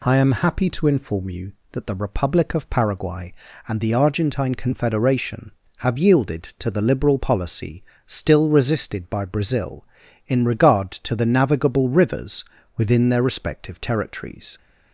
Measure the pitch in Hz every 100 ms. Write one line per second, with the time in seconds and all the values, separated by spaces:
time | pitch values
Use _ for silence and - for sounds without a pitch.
0 | 135 135 135 120 175 - 185 - 151 139
1 | - 101 95 90 92 - _ - - 95
2 | 101 - 139 170 160 160 - - 110 95
3 | 90 87 87 - - - - 110 110 117
4 | 151 147 156 135 131 127 127 - 120 107
5 | 123 135 - - - _ _ _ 127 123
6 | 196 170 98 82 - - 120 104 110 135
7 | 143 139 - 107 87 - 85 82 - _
8 | - - - 151 156 151 131 156 - 101
9 | 87 101 98 104 101 123 90 - _ _
10 | - _ - 123 120 117 156 107 95 -
11 | - 113 117 127 135 143 139 131 127 147
12 | 165 64 64 - - _ _ - 110 120
13 | 123 123 127 - 85 78 - 95 - 110
14 | - - - - - - _ _ _